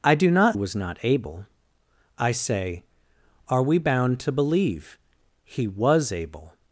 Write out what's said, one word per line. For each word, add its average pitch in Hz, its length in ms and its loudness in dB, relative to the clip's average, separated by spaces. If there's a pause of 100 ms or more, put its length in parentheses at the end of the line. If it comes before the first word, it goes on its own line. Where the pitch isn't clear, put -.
I 147 120 6
do 175 160 4
not 196 260 4
was 98 240 -4
not 90 260 -6
able; 101 440 -2 (720)
I 120 140 0
say 92 520 -4 (640)
Are 127 160 2
we 156 140 2
bound 127 460 0
to 147 100 -2
believe 143 680 -2 (460)
he 117 240 -4
was 120 440 0
able? 80 460 -10 (140)